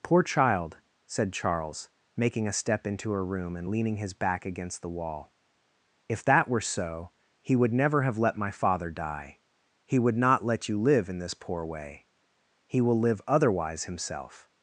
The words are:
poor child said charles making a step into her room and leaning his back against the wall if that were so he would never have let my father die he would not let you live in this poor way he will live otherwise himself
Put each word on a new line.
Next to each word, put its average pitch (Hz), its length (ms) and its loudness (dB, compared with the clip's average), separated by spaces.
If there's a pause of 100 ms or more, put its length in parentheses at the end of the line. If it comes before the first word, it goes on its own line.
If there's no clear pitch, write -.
poor 175 200 4
child 104 540 2 (280)
said 101 280 -2
charles 82 560 -4 (260)
making 117 320 0
a 101 40 -2
step - 340 -2
into 101 260 -4
her 95 120 -2
room 90 320 -4
and 87 140 -6
leaning 110 280 -2
his 101 160 -6
back 92 320 -2
against 90 380 -8
the 87 60 -8
wall 82 440 -8 (760)
if 113 160 -4
that 143 240 4
were 120 120 0
so 85 500 -6 (300)
he 131 160 2
would 120 160 4
never 143 300 2
have 117 160 0
let 113 180 2
my 101 140 -2
father 90 400 0
die 76 480 -8 (460)
he 131 140 2
would 117 180 2
not 127 280 4
let 113 240 -2
you 104 120 0
live 117 280 4
in 90 100 -6
this 87 160 -8
poor 85 300 -6
way 76 420 -10 (600)
he 127 140 0
will 117 180 4
live 113 280 2
otherwise 92 580 2
himself 80 640 -10 (140)